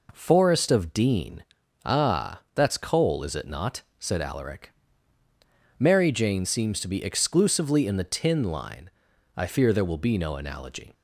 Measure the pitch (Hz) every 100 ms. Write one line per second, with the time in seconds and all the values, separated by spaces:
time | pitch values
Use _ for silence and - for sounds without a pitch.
0 | - - - 175 185 165 - 123 82 -
1 | 123 110 62 82 - _ _ _ - 139
2 | 143 78 50 - _ - 143 - - 165
3 | 120 69 71 76 - 71 107 - _ _
4 | - 87 71 71 69 67 - _ _ _
5 | _ _ _ _ _ _ _ _ 147 190
6 | 175 113 110 95 90 - 110 101 87 98
7 | 98 - - 165 202 - 147 147 104 98
8 | 90 - 160 165 104 76 57 - 85 _
9 | _ _ _ - 90 - 123 104 90 80
10 | 120 107 80 71 69 69 65 - - _